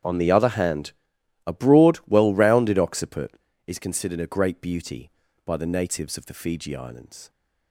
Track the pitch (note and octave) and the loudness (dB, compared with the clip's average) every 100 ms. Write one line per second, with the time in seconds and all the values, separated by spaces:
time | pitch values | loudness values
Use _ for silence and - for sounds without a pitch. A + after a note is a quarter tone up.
0 | F2+ F2 F2 G2 A#2+ G#2+ F2 D2 C#2+ _ | -4 -2 2 2 2 -2 -4 -4 -10 _
1 | _ _ _ _ - E2 B2+ D3 E3 E3 | _ _ _ _ -14 -2 6 8 8 2
2 | - G#2+ G#2+ G2 G#2+ A#2+ A2+ F#2+ E2+ - | 2 4 4 4 4 4 2 0 -2 -4
3 | D#2+ - B1 _ _ _ - F2+ - F2+ | -10 -10 -12 _ _ _ -14 -12 -8 -8
4 | F#2 E2+ E2+ G2 F#2 E2+ F2+ F2 - B1 | -8 -8 -6 -2 -2 -2 -8 -8 -8 -16
5 | - _ _ _ - E2 E2 F2+ F2+ - | -16 _ _ _ -8 -6 -4 -4 -4 -8
6 | D#2 - - - E2+ E2 D2 C2+ B1 A#1+ | -10 -12 -14 -12 -8 -8 -10 -12 -12 -18
7 | - - - _ _ _ _ | -20 -20 -20 _ _ _ _